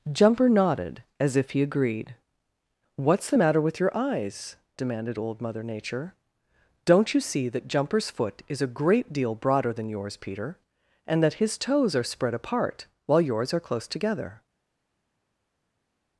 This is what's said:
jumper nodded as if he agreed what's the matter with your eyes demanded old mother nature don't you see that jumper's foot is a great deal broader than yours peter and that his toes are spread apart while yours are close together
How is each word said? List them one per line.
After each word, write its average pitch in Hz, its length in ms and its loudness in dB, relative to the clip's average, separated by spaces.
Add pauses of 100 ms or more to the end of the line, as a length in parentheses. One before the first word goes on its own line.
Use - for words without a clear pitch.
(100)
jumper 226 380 6
nodded 160 540 2 (160)
as 135 160 2
if 135 160 2
he 139 100 2
agreed 127 540 -2 (800)
what's 143 340 2
the 285 80 4
matter 160 260 4
with 160 200 -2
your 185 120 2
eyes 196 640 -4 (220)
demanded 117 420 -4
old 110 220 -6
mother 113 220 -6
nature 117 520 -8 (720)
don't 190 280 6
you 285 60 2
see 135 300 -4
that 123 180 -6
jumper's 147 420 -2
foot - 400 -4
is 139 140 -6
a 139 60 0
great 151 440 0
deal 127 240 -2
broader 127 380 0
than 110 160 -6
yours 104 280 -8
peter 101 420 -10 (480)
and 165 160 2
that 156 180 2
his 214 160 0
toes 254 380 0
are 123 80 2
spread 117 320 -4
apart - 500 -4 (220)
while 160 160 4
yours 123 320 -2
are 170 60 0
close - 260 -6
together 143 560 -6 (1800)